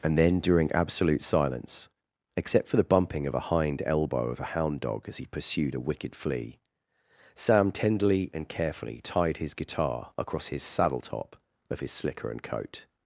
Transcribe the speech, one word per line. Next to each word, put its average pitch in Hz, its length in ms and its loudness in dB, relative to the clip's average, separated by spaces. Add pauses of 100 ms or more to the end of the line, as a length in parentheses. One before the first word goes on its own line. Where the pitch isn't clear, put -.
And 80 140 2
then, 87 220 6
during 85 320 4
absolute 82 500 2
silence, - 680 -2 (460)
except - 320 2
for - 100 2
the 104 60 6
bumping 85 440 4
of 65 80 -4
a 64 40 0
hind 78 460 0
elbow 69 440 0
of 62 100 -6
a 65 60 -6
hound 78 340 -2
dog 57 280 -4
as - 100 -10
he - 80 -10
pursued 73 500 -2
a 65 40 -4
wicked 71 360 -4
flea, 62 420 -6 (760)
Sam 101 360 4
tenderly 101 640 2
and 78 160 -6
carefully 67 540 -4
tied 85 340 0
his 78 160 -4
guitar - 640 -4
across - 300 -4
his 69 160 -6
saddle 69 380 0
top - 340 -10 (340)
of - 100 -4
his 67 120 -6
slicker - 380 -4
and 58 140 -8
coat. - 420 -8 (200)